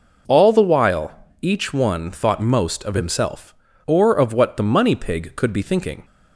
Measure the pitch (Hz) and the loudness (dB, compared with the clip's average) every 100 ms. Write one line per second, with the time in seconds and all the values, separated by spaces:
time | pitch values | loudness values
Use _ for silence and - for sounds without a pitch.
0 | _ _ - 139 208 220 190 151 110 85 | _ _ 2 4 6 4 2 2 2 0
1 | 76 - - _ 175 202 - 139 120 85 | -6 -14 -20 _ -4 -4 -4 -2 0 -2
2 | 82 - 113 101 110 127 85 - 104 98 | -6 -2 -2 0 0 0 -2 -6 -4 -4
3 | 85 - 113 - - _ _ _ - 165 | -4 -4 -4 -6 -18 _ _ _ -2 2
4 | 220 214 123 113 120 - 104 127 240 147 | 2 2 0 2 0 0 0 2 2 0
5 | - 82 82 - - 98 - - - - | -4 -6 -6 -4 -4 -2 -4 -4 -4 -12
6 | - _ _ | -18 _ _